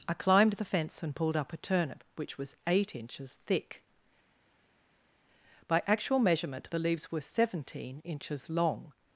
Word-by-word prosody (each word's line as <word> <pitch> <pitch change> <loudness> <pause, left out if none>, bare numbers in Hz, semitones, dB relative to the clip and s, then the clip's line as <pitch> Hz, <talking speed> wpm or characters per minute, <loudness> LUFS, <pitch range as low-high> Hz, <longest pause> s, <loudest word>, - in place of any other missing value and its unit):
I 170 - +1
climbed 200 +4 +7
the 215 +1 -4
fence 170 -4 -2
and 150 -4 -4
pulled 160 -1 0
up 150 +2 -3
a - - -6
turnip 175 -4 -1
which 155 - -7
was 140 0 -8
eight 185 +1 +2
inches 125 +2 -10
thick; - - -2 1.8
by 165 0 +4
actual 220 +6 +3
measurement 165 - +1
the 165 -1 -1
leaves 165 -1 -1
were 160 - -1
seventeen 155 - -2
inches 150 -4 -6
long. 165 -2 0
165 Hz, 150 wpm, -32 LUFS, 150-185 Hz, 1.8 s, climbed